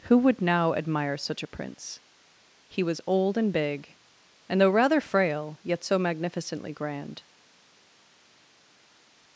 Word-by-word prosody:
Who 240 - +7
would 255 -3 +4
now 175 -2 +3
admire 150 -2 -2
such 140 - -5
a - - -7
prince? 65 +2 -11 0.7
He 190 - -2
was 170 -2 -3
old 190 +2 +2
and 220 -3 +2
big, 145 -5 -3 0.5
and 185 +1 +1
though 195 0 +8
rather 265 +9 +5
frail, 155 - 0
yet 175 -1 -3
so 195 - +2
magnificently 170 -2 -4
grand. 150 -1 -8
175 Hz, 130 wpm, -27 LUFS, 150-195 Hz, 0.7 s, though